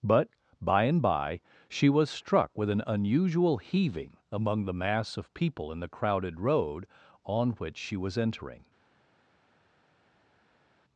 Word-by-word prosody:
But, - - +5 0.3
by 100 +3 +4
and 160 +8 +4
by, 70 - 0 0.3
she 145 - +4
was 150 +1 +5
struck - - +1
with 105 -1 -1
an 105 +1 +2
unusual 150 - +3
heaving 185 -6 -2
among 105 0 -1
the 95 - -4
mass 105 +5 -1
of - - -10
people 80 - -3
in 85 - -9
the 85 - -7
crowded 95 -5 -2
road 110 - 0 0.4
on 115 +5 +1
which 115 - -8
she 105 - -6
was 95 +2 -5
entering. 110 - -3
105 Hz, 135 wpm, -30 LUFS, 95-140 Hz, 0.4 s, But